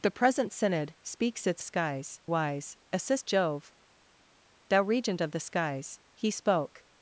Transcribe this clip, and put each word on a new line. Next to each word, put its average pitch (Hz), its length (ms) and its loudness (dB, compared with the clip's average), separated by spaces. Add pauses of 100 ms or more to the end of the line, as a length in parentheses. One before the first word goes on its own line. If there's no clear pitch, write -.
The 202 100 2
present 262 400 2
synod 165 520 -2
speaks - 420 -4
its 175 160 0
skies 147 640 -6
wise; 151 520 -2 (160)
Assist - 340 -2
Jove, 165 480 0 (960)
thou 196 140 6
regent 208 380 0
of 156 100 0
the 165 80 -4
skies!" 151 640 -4 (120)
He 214 180 0
spoke. - 540 0 (160)